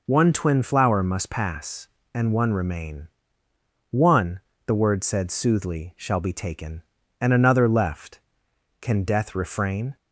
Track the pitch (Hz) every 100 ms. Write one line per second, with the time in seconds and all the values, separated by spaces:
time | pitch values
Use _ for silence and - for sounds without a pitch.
0 | - 139 170 160 156 139 120 139 127 104
1 | 92 92 - - 98 78 - - - _
2 | _ 117 113 110 117 98 90 85 80 73
3 | 78 _ _ _ _ _ _ _ _ 120
4 | 170 147 87 92 _ _ - 107 107 101
5 | - 104 90 - 120 107 92 82 87 _
6 | - 95 90 - 90 78 78 80 _ _
7 | _ _ 123 123 127 127 117 113 90 71
8 | - - _ _ _ _ _ _ - 104
9 | 92 104 110 92 90 - 98 98 123 135
10 | _